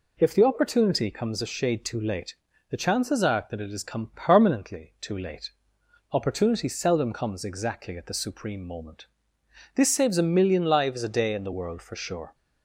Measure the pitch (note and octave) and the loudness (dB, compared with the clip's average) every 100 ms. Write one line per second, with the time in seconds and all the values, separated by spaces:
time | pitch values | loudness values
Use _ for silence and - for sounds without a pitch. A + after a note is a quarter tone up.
0 | _ _ D#3+ - B3 - D4 A#3+ G#3+ - | _ _ 2 6 4 4 0 2 2 2
1 | G#2+ - A2+ G#2+ A#2 - C3 A#2 - A#2 | -2 -4 -6 -4 -6 -2 -2 -2 -4 -4
2 | G#2+ F#2 - - _ _ _ - - A3+ | -2 -4 -6 -18 _ _ _ -2 0 2
3 | B3 C#4 F3 A2 - G#2 G#2 G2+ - A#2 | 0 2 2 0 -2 -8 -6 -8 -8 -8
4 | A2 - - F#3+ G#3+ A#2 - E2+ D#2+ _ | -8 -6 6 8 8 2 -6 -14 -14 _
5 | - G2 E2+ D2+ - _ _ _ _ _ | -8 -6 -6 -10 -16 _ _ _ _ _
6 | _ C#3 C#3+ - G#3+ A3+ C3+ - F3 E3+ | _ -2 -2 2 2 2 -2 -2 2 2
7 | B2 - A#2 F#2+ G2+ F2+ A2+ - - F2 | 0 -2 -6 -4 -8 -4 -6 -6 -10 -12
8 | - G2 G#2+ - G#2+ G2 F2+ E2+ D#2+ D#2+ | -8 -8 -8 -8 -10 -8 -10 -10 -12 -18
9 | - _ _ _ _ - - - C4 - | -20 _ _ _ _ -20 -6 0 0 2
10 | C4 F3 E3+ F3+ F#3+ F#3 E3 D3+ C#3 B2+ | 2 2 2 4 4 4 4 2 2 -2
11 | A#2 A#2 A2 G#2 G2 F#2 F2 E2+ - - | -2 0 0 -2 -6 -6 -8 -10 -12 -12
12 | - F2+ D#2 _ _ _ | -8 -10 -12 _ _ _